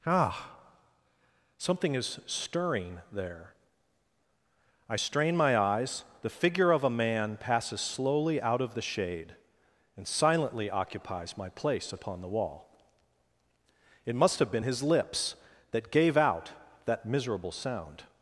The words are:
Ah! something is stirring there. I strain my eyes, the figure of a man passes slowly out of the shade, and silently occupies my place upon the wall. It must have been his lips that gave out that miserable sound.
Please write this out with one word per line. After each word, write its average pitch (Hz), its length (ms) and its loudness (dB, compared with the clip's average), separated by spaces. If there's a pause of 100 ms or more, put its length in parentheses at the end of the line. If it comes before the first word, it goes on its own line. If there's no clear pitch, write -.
Ah! 160 520 2 (1000)
something 180 360 0
is 123 320 -2
stirring 101 760 -4 (100)
there. 87 420 -8 (1400)
I 117 60 0
strain 151 420 2
my 143 220 6
eyes, 104 480 2 (160)
the 120 80 -4
figure 175 420 4
of 143 140 4
a 131 40 6
man 113 460 0
passes 113 460 0
slowly 143 600 0
out 120 200 0
of 117 140 -4
the 117 60 -4
shade, 87 540 -6 (640)
and 95 100 -12
silently 147 600 0
occupies 95 680 -6
my 95 120 -8
place 131 420 -4
upon 95 300 -10
the 90 80 -10
wall. 92 400 -4 (1400)
It 120 100 -4
must 156 240 4
have 120 120 2
been 110 120 -2
his 127 220 -2
lips - 500 0 (380)
that 113 180 -2
gave 156 260 4
out 123 360 2 (340)
that 113 200 -2
miserable 107 460 -2
sound. 82 520 -8 (180)